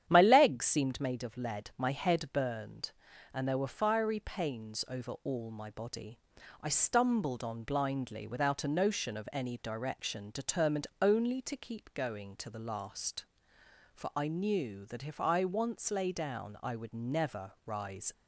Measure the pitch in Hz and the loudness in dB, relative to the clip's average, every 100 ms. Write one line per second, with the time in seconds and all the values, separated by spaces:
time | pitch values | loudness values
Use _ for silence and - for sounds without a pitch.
0 | - 175 196 262 262 120 - 156 135 123 | 8 8 12 10 10 4 0 2 0 0
1 | 131 123 120 - 120 107 - - 127 139 | -2 -2 -6 -4 -4 -4 -8 -2 -2 0
2 | 185 170 143 147 127 113 107 107 - - | 2 2 2 -2 -2 -4 -8 -10 -12 -12
3 | - - - 131 131 135 135 - 214 226 | -20 -20 -10 -2 0 0 -2 0 2 2
4 | 220 214 - - 160 120 110 107 - 127 | 0 -2 -4 -2 -2 -2 -8 -8 -6 -6
5 | 120 - 143 127 113 110 107 107 117 - | -6 -6 -4 -4 -4 -8 -10 -8 -8 -8
6 | 107 - _ - - - - - - 240 | -12 -16 _ -20 -20 -8 -2 0 4 4
7 | 247 233 160 123 117 113 110 143 139 135 | 4 2 2 -2 -4 -6 -2 0 2 0
8 | 123 107 104 123 143 139 143 156 202 202 | -2 -6 -6 0 2 2 0 2 2 0
9 | - 107 104 139 127 120 117 110 131 - | -4 -4 -6 -4 -4 -4 -6 -4 -4 -4
10 | - 113 101 123 - 185 156 151 - _ | -6 -8 -8 -6 -4 2 2 2 -4 _
11 | 196 220 240 262 - 277 - 226 - - | 4 6 2 -2 -6 -10 -10 -12 -8 -4
12 | 127 104 98 98 117 110 113 104 98 - | -4 -4 -8 -12 -10 -8 -6 -4 -6 -6
13 | - - - _ _ - - - - - | -6 -8 -14 _ _ -20 -20 -20 -20 -10
14 | - 147 147 165 202 202 123 98 98 120 | -6 -2 -2 0 0 0 0 -6 -10 -8
15 | 139 - 156 175 185 202 233 - - 202 | -8 -2 2 2 2 0 -2 -2 -4 -2
16 | 190 180 147 117 98 101 127 117 113 117 | -2 -2 -4 -4 -8 -8 -6 -6 -6 -6
17 | 120 156 156 101 95 - - 107 101 98 | -2 0 0 -4 -10 -14 -8 -6 -6 -8
18 | - - | -10 -12